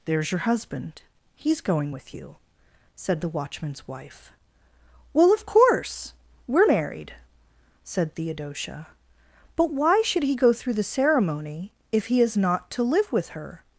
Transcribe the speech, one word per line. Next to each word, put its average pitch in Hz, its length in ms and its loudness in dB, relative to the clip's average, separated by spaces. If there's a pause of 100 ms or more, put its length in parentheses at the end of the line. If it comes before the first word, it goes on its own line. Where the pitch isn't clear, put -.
"There's 156 260 -2
your 180 80 -2
husband 170 640 -4 (320)
he's 302 260 -2
going 147 320 -2
with 135 240 -16
you," 143 220 -16 (580)
said 175 240 -4
the 165 100 -6
watchman's 147 560 -8
wife. 135 460 -16 (840)
"Well, 349 200 8
of 427 120 0
course, - 680 4 (340)
we're 359 220 4
married," 156 480 -2 (680)
said 160 320 -4
Theodosia. 151 760 -10 (680)
"But - 160 2
why 320 300 2
should 339 220 -2
he 269 120 0
go 240 160 4
through 240 220 -4
the 208 100 -2
ceremony 175 880 -2 (200)
if 220 160 -2
he 247 120 2
is 233 160 2
not 185 360 0
to 240 120 -2
live 330 260 0
with 190 280 -2
her?" 151 240 -16 (160)